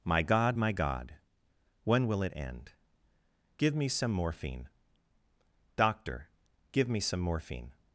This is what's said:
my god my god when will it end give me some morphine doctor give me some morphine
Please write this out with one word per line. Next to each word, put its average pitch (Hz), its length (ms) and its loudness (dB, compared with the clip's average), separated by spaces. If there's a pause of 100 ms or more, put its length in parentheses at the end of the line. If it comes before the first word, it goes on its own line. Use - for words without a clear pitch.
my 85 200 4
god 113 340 4
my 110 160 2
god 69 440 -2 (680)
when 123 220 4
will 104 160 0
it 92 140 -2
end 62 360 -10 (840)
give 147 180 2
me 147 140 0
some 123 240 -2
morphine 80 560 -4 (1080)
doctor 107 520 0 (440)
give 135 160 2
me 113 120 -2
some 92 200 -2
morphine 78 520 -4 (220)